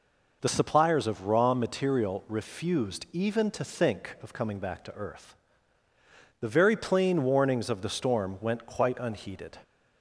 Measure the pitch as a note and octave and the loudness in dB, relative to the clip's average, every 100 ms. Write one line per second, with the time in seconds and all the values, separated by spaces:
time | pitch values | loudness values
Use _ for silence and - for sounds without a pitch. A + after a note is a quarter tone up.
0 | _ _ _ _ B2 - - D3+ E3 D#3 | _ _ _ _ 0 0 4 4 4 2
1 | A2 F#2 F#2+ A2 B2 B2+ A2+ - C#3 C3 | 0 -2 2 4 6 2 -2 -2 0 2
2 | G2+ F#2+ - G#2+ - - E3+ E3+ G#2 - | 0 -2 -4 -6 -6 -6 -2 0 -2 -6
3 | - E3+ G3+ G#3+ G#3+ - D3 - E3 F#2 | -8 -4 -2 0 -2 -4 -10 0 0 0
4 | - - - - A2 G2+ F#2+ E2+ - - | -8 -14 -16 -6 -6 -4 -6 -8 -12 -10
5 | G2 - - _ _ _ _ _ _ _ | -12 -12 -20 _ _ _ _ _ _ _
6 | _ - - _ A2+ C3+ G3 A3 - F#3+ | _ -20 -20 _ 0 4 4 4 2 2
7 | F#3 F3 B2+ C3+ C#3 B2+ G#2+ G2+ G2+ - | 4 2 4 4 4 2 -2 -4 -4 -2
8 | C3 A#2 F#2+ F#2 A2+ A#2 - - B2+ B2+ | 0 0 -2 -4 -4 -4 -6 0 0 0
9 | B2 G#2 - F#2 E2+ - _ _ _ _ | -6 -8 -12 -14 -14 -18 _ _ _ _